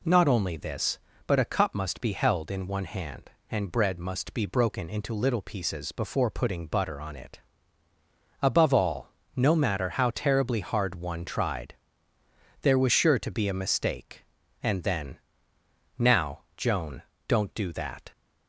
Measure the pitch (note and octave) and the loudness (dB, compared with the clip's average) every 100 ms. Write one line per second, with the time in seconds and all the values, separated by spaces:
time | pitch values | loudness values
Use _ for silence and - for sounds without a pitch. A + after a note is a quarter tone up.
0 | D#3 F3+ D#3 A#2+ F#2+ D#2+ E2 C#2 - - | 4 4 6 4 2 -4 -6 -4 -4 -6
1 | _ _ - C#3 A#2+ - G3+ G2+ F#2+ - | _ _ 0 2 2 2 2 2 -4 -2
2 | A2+ G2 C3 F2+ D#2+ G2 F#2 G2 F#2+ F#2+ | -4 2 2 2 -2 -6 -2 -4 -4 -6
3 | D#2 C#2 - _ _ G#2+ G2+ A#2+ G2+ F2 | -6 -10 -16 _ _ -4 -2 0 0 0
4 | F2+ F#2 - - G2+ B2+ A#2 - E2+ G#2+ | -6 -6 -6 -4 -2 2 0 0 -4 -6
5 | - G#2+ B2+ A#2+ - G2 E2+ D#2 D2 - | -4 -2 0 -2 -4 -6 -6 -6 -8 -6
6 | A2 C#3 A#2+ - A#2 F2 E2 G#2 F2 C#2+ | -4 0 0 0 -2 -2 -2 -2 -2 -4
7 | D2+ C#2+ - - _ _ _ _ _ _ | -8 -10 -14 -18 _ _ _ _ _ _
8 | _ _ _ _ C#3 B2 D#3 B2+ F2+ C#2+ | _ _ _ _ 2 4 6 4 4 -2
9 | - _ _ - C3 E3 B2+ G2 F#2 - | -10 _ _ 0 4 4 2 0 -2 0
10 | B2 - C#3+ C3+ B2+ A#2 - A2 F#2+ F2 | 0 0 2 2 2 -2 0 -2 -2 -4
11 | F2 E2+ E2+ - E2+ C2 A#1+ - _ _ | -4 -4 -4 -2 -2 -2 -8 -16 _ _
12 | _ _ _ _ _ - C#3+ C3+ B2+ - | _ _ _ _ _ 0 4 6 4 4
13 | E3 B2+ - G2 G2+ F#2+ F#2+ - F#2+ C2 | 4 2 0 -2 -2 -2 -2 -2 -2 -4
14 | - - _ _ _ _ A#2+ F#2+ F2+ E2+ | -10 -20 _ _ _ _ -2 0 0 -2
15 | C#2+ B1 _ _ _ _ _ _ _ - | -4 -12 _ _ _ _ _ _ _ 0
16 | A#2+ G#2+ D2+ C#2 _ - A#2+ G2 D#2+ C#2 | 4 4 2 -8 _ -4 0 0 -2 -8
17 | - _ - A#2 G#2 - F#2+ E2 C#2+ A#1 | -14 _ 0 0 0 -4 -4 -4 -6 -8
18 | - _ _ _ | -18 _ _ _